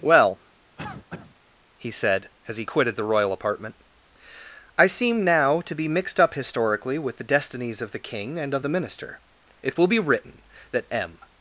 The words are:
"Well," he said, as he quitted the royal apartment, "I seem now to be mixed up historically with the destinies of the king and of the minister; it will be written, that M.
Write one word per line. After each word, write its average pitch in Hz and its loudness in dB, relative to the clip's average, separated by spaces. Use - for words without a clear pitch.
"Well," 131 6
he - -8
said, 98 0
as 110 -8
he 110 -6
quitted 120 2
the 107 -4
royal 107 2
apartment, 104 -4
"I 170 8
seem 233 0
now 160 4
to - -10
be 156 -4
mixed 175 -2
up 170 4
historically 123 -2
with 139 -6
the 135 -2
destinies 123 -2
of 107 -8
the - -10
king 117 -8
and 143 -4
of 135 -2
the 139 -4
minister; - -6
it - -4
will 175 4
be 226 2
written, 147 -2
that 120 -2
M. 90 -4